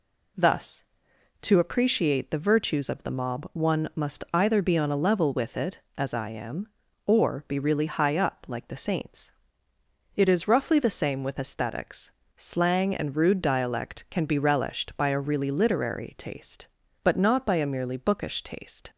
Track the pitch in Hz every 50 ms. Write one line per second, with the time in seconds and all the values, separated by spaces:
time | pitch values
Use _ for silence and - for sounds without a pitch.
0 | _ _ _ _ _ _ _ 190 165 165 - - - - - - _ _ _ _
1 | _ _ _ _ _ _ _ _ - - 202 175 170 - - 247 247 254 - -
2 | 175 151 139 131 - _ - 147 160 202 214 226 - - 160 143 139 - - -
3 | _ 127 127 131 127 127 123 139 151 - _ 160 156 160 160 160 156 - _ -
4 | 151 143 - - - _ - 175 196 214 220 208 175 185 170 165 151 147 147 143
5 | 156 196 220 196 170 143 127 135 117 - - 127 131 180 - - _ _ _ -
6 | 139 131 - 117 110 104 113 107 - 113 127 175 214 - _ _ _ _ _ _
7 | _ - 214 233 160 117 - 139 - _ 143 139 135 147 151 143 151 160 - -
8 | 151 143 147 170 196 - - _ - - 123 120 - - 131 - - - 196 -
9 | - - - - - - _ _ _ _ _ _ _ _ _ _ _ _ _ _
10 | _ _ _ - 196 185 185 170 - - 220 277 - - 320 294 - 226 - -
11 | 165 143 135 135 135 135 139 139 139 - - - 127 113 - 60 - _ - -
12 | - - _ _ _ _ _ - - - - 175 175 175 180 185 190 196 190 -
13 | 156 143 135 151 160 175 208 185 165 147 135 131 127 123 120 117 - - - -
14 | - _ - 180 160 139 151 143 139 147 147 139 - - - - - - - -
15 | 147 143 139 143 139 147 147 139 139 139 139 156 214 233 202 135 127 117 - -
16 | 117 - - - - - - - - - - - - _ _ _ _ _ _ _
17 | _ 185 - 180 190 214 247 262 - - 185 165 147 143 135 131 127 123 127 127
18 | _ 202 202 - - 160 - - - - - - - - - - _ - _